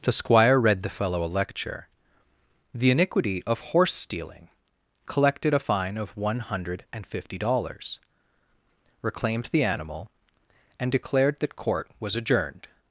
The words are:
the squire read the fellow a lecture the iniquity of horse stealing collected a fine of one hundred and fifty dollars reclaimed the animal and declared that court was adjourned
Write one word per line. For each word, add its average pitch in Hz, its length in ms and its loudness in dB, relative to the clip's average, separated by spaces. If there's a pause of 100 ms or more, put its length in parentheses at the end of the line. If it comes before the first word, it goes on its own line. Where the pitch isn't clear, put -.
the 123 80 2
squire 117 480 6
read 107 220 2
the 95 80 -6
fellow 90 340 -2
a 85 40 -2
lecture - 600 -6 (840)
the 120 160 2
iniquity 127 560 0
of 117 140 0
horse - 340 2
stealing 82 540 -8 (580)
collected 143 480 2
a 143 60 2
fine 98 360 -2
of 107 220 -8
one 107 220 -2
hundred 92 520 -6
and 107 140 -10
fifty - 320 -8
dollars 107 640 -4 (1040)
reclaimed 113 480 -4
the 156 120 2
animal 80 460 -4 (680)
and 127 120 -2
declared 135 480 2
that - 160 -4
court 87 440 -4
was 104 160 -4
adjourned 110 520 0 (240)